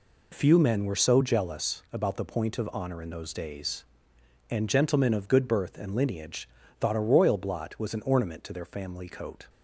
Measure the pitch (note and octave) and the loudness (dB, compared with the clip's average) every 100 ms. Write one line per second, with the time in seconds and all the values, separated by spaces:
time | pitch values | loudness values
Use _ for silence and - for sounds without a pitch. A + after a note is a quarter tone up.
0 | _ _ _ - C#3+ F3 C#3 G#2+ G2+ G2+ | _ _ _ 0 6 6 6 2 0 0
1 | - B2+ C3 A2+ F2+ D2+ - - _ A2+ | 4 4 4 0 0 -6 -8 -8 _ -4
2 | G2+ F#2+ F#2 A#2+ A2 A#2 G#2 A2 F2+ E2+ | -2 -2 -4 -2 -2 -2 -4 -4 -6 -8
3 | E2 E2 D#2+ - D#2+ D2 D2 - _ _ | -8 -8 -8 -8 -8 -8 -8 -10 _ _
4 | _ _ _ _ _ A2+ G#2+ C3+ D3+ C#3+ | _ _ _ _ _ -4 2 2 4 2
5 | C3 G#2+ G2 C3 B2+ A2 F2+ - G2+ G#2 | 2 2 4 4 4 -2 -2 -8 -6 -2
6 | C#3 E2+ D#2 - - _ - _ A2 A2 | -2 -4 -10 -12 -16 _ -20 _ -2 0
7 | A2 C#3+ F#3 G2+ G2 E2+ D#2+ - G#2+ G#2+ | 4 6 6 2 -2 -6 -8 -8 -6 -4
8 | C3+ C3 F#2+ D#2+ - F2+ F2 G2+ F#2+ F2+ | 0 0 0 -6 -10 -10 -8 -8 -8 -8
9 | F2+ - D#2 - - _ | -12 -10 -10 -10 -20 _